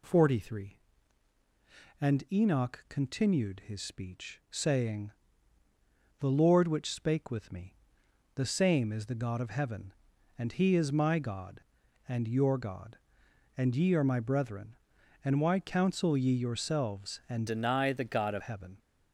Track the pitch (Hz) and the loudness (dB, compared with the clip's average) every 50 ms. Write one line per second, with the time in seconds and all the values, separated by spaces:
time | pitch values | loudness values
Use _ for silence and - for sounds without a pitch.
0 | - - - 175 160 143 131 107 - - 113 104 98 101 - _ _ _ _ _ | -4 2 4 6 6 6 4 0 -2 -6 -10 -10 -10 -12 -16 _ _ _ _ _
1 | _ _ _ _ _ _ _ _ _ _ _ _ _ _ - - - - - _ | _ _ _ _ _ _ _ _ _ _ _ _ _ _ -20 -20 -20 -20 -8 _
2 | 147 143 143 127 - _ 190 196 226 214 160 131 123 123 - - - _ - 147 | 2 2 2 2 0 _ 0 2 2 4 4 2 0 -2 -4 -14 -20 _ -4 -4
3 | 139 - - - 220 208 185 143 110 98 95 95 - - 104 95 - - - - | -4 -4 0 0 2 2 4 2 0 -2 -6 -10 -12 -12 -10 -10 -10 -12 -10 -12
4 | 95 92 92 - - - - - _ _ - - - 165 139 131 120 113 107 104 | -12 -12 -12 -14 -16 -16 -16 -20 _ _ -10 -4 0 0 2 2 0 -2 -4 -6
5 | 104 107 - _ _ _ _ _ _ _ _ _ _ _ _ _ _ _ _ _ | -8 -10 -14 _ _ _ _ _ _ _ _ _ _ _ _ _ _ _ _ _
6 | _ _ _ _ - 135 135 143 156 170 175 180 175 170 156 151 - - - - | _ _ _ _ -2 0 4 6 6 8 8 6 6 4 0 -2 -2 -6 -10 -4
7 | _ 160 156 160 _ - 120 107 - - 92 90 90 95 _ _ _ _ _ _ | _ -2 -2 -2 _ -6 -8 -8 -8 -8 -14 -12 -12 -16 _ _ _ _ _ _
8 | _ _ _ _ _ _ _ - 131 - - - 190 185 170 139 117 107 107 110 | _ _ _ _ _ _ _ -4 -4 -2 2 2 4 4 4 4 2 0 -2 -4
9 | 104 107 123 113 123 117 120 120 123 110 101 139 147 120 110 95 95 95 - _ | -6 -6 -6 -4 -2 -2 -2 -4 -4 -4 -4 -4 -4 -4 -4 -10 -10 -14 -18 _
10 | _ _ _ _ _ _ _ - 120 117 - - 185 190 185 170 160 139 139 151 | _ _ _ _ _ _ _ -6 -6 -6 0 2 4 4 4 4 2 2 2 2
11 | 151 156 165 165 139 120 98 95 92 95 92 - _ _ _ _ _ _ _ _ | 2 2 2 0 -2 -4 -8 -8 -10 -14 -16 -20 _ _ _ _ _ _ _ _
12 | _ - 127 120 117 110 120 131 139 135 135 131 120 104 92 95 92 110 113 - | _ -6 -4 -4 -2 0 2 2 4 2 2 0 -4 -6 -8 -10 -14 -18 -20 -20
13 | _ _ _ _ _ _ _ _ _ _ _ - 127 131 120 135 175 185 180 160 | _ _ _ _ _ _ _ _ _ _ _ 0 0 0 2 2 2 4 4 4
14 | 139 135 127 123 117 120 135 139 139 113 104 98 104 110 117 _ _ _ _ _ | 4 2 2 0 0 0 0 0 0 -2 -8 -14 -14 -16 -20 _ _ _ _ _
15 | _ _ _ _ - 139 135 143 151 170 185 196 - - - 180 185 190 - - | _ _ _ _ -2 0 2 2 2 2 0 0 -2 -2 0 2 2 2 0 0
16 | - 170 147 135 127 127 127 123 123 120 117 - - - 156 151 131 110 101 98 | 0 2 2 2 2 2 2 0 0 -4 -4 -6 -4 -2 -2 -2 -2 -2 -6 -8
17 | 98 - - - _ - 123 113 113 110 113 110 113 120 127 135 135 135 135 131 | -10 -14 -14 -14 _ -6 -4 -4 -2 -2 -2 -2 0 0 2 2 2 0 0 -2
18 | 131 113 - 117 107 104 104 98 - - 113 95 95 90 92 - _ _ _ _ | -4 -2 0 0 0 0 -2 -4 -6 -8 -10 -10 -12 -16 -18 -20 _ _ _ _
19 | _ _ | _ _